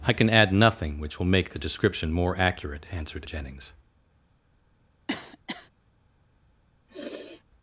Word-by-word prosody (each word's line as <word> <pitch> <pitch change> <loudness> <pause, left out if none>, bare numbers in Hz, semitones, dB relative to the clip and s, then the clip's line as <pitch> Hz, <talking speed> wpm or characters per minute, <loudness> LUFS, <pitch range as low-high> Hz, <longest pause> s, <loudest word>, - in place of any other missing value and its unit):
"I 125 - +3
can 110 0 +3
add 110 -3 +7
nothing 100 -8 +3
which 75 0 -9
will 90 - -2
make 90 -2 +2
the - - -10
description 80 - -1
more 90 +2 -1
accurate," 90 -5 -2
answered 80 -4 -10
Jennings. 70 +1 -12
90 Hz, 100 wpm, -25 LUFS, 75-95 Hz, -, add